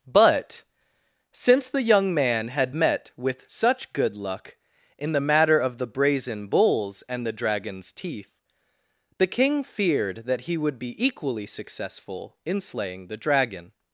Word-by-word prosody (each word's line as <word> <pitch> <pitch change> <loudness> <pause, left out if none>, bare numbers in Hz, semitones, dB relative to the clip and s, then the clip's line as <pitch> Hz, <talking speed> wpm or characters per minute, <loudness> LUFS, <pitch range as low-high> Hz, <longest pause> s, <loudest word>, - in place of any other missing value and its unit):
But, - - +5 0.7
since 255 +1 +4
the 270 0 0
young 200 -5 +4
man 120 -7 +1
had 130 +1 -1
met 160 +1 +1
with 130 +1 -4
such 255 +3 +2
good 105 - -1
luck 95 -2 -8 0.4
in 150 +3 -4
the 145 - +2
matter 155 +2 +5
of 125 -3 -2
the 125 - -3
brazen 125 -4 -1
bulls 100 - +2
and 125 -1 -5
the 115 - -2
dragon's 105 -3 -3
teeth, - - -9 0.8
the 190 - +5
king 275 +9 +2
feared 140 - -1
that 125 -1 -1
he 170 +5 -3
would 150 -4 -2
be 120 0 -8
equally 140 - -1
successful - - -6
in 190 +4 -1
slaying 95 - -2
the 110 - -8
dragon. 120 - 0
130 Hz, 150 wpm, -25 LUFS, 110-170 Hz, 0.8 s, But